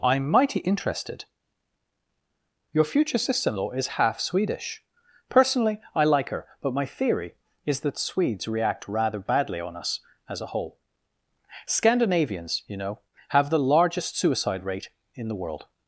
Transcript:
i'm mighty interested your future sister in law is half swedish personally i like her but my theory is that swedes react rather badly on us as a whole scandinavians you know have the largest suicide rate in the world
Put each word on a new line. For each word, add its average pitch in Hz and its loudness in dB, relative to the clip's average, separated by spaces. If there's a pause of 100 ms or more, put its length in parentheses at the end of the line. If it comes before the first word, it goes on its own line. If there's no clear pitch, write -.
i'm 135 2
mighty 247 2
interested - -2 (1500)
your 151 4
future 277 0
sister - -2
in 107 -4
law 98 -2
is - -4
half 117 2
swedish - -4 (460)
personally 233 4 (120)
i 151 4
like 147 4
her 87 -6 (140)
but 131 -2
my 139 0
theory 120 -2 (300)
is 143 -2
that - -2
swedes 139 -2
react 110 -2
rather 107 0
badly 117 0
on 85 -6
us - -6 (300)
as 95 -6
a - -10
whole 87 -6 (880)
scandinavians 175 0
you 101 -8
know 98 -6 (300)
have 143 4
the 160 2
largest 156 2
suicide 110 0
rate 95 -4 (260)
in 113 -6
the 110 -4
world 85 -6 (200)